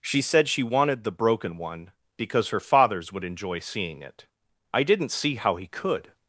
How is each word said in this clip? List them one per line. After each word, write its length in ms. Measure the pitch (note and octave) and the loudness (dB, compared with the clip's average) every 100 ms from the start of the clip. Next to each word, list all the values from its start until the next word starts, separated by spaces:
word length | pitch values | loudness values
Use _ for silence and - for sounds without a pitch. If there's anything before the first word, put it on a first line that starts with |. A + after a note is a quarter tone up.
She 200 | - C#3+ | 0 -2
said 280 | C3 D#3+ D3 | 4 4 4
she 140 | - | 0
wanted 400 | A#2+ B2+ C#3+ B2+ | 0 2 2 0
the 80 | G#2+ | -4
broken 460 | F2 A2+ A2+ G2 E2+ | 0 2 2 -2 -8
one, 340 | E2 E2 E2 _ _ - | -10 -10 -14 _ _ -8
because 320 | A2+ B2 G#2+ | -2 0 0
her 100 | G#2 | -4
fathers 540 | - C#3 B2 F#2+ E2 | 4 6 6 2 -6
would 100 | F#2+ | -8
enjoy 360 | F2+ F2 G2 F2 | -8 -6 -6 -6
seeing 420 | - A2 F2 C#2+ | -6 -6 -6 -8
it. 240 | C#2 - - _ _ _ _ | -16 -18 -20 _ _ _ _
I 100 | B2+ | -2
didn't 260 | C#3+ G#3 C3+ | 2 2 0
see 260 | - D3 B2 | -4 -4 0
how 200 | G#2+ F2 | 0 0
he 100 | F#2 | -6
could! 440 | - F#3+ F#2 - _ | -8 -4 -4 -6 _